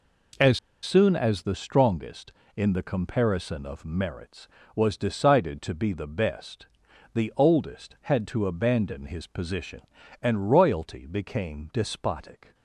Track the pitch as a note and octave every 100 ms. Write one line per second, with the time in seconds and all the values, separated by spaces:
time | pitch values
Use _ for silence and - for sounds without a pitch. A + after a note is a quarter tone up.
0 | _ _ _ - C3+ A#2+ _ _ - F#3
1 | G3+ F3 A#2+ G2+ - F#2 - C#3 B2+ E2
2 | B1+ - - _ _ - G#2 F#2 - F#2+
3 | F2+ - A#2 F#2 - D2+ C#2+ D#2 D#2+ E2+
4 | F#2 B1+ - - - _ - - A2 -
5 | G2+ - C#3+ C#3 E2 C#2+ - D#2+ A2 D#2+
6 | D2+ D#2+ G#2+ B1 - - - _ _ _
7 | _ A2+ A2+ - D3+ D#3+ C#2 A#1+ - _
8 | - A#2 G#2 A2+ G2 E2+ A#2 B2 F#2+ C#2+
9 | C#2 E2 - - E2+ F#2 - - _ _
10 | - - B2 G#2+ G2 C#3+ F#3 F2 D#2+ B1+
11 | C#2+ G2 - A#2 F2 D2 D#2 A#2 G#2 -
12 | A2+ F2+ - - _ _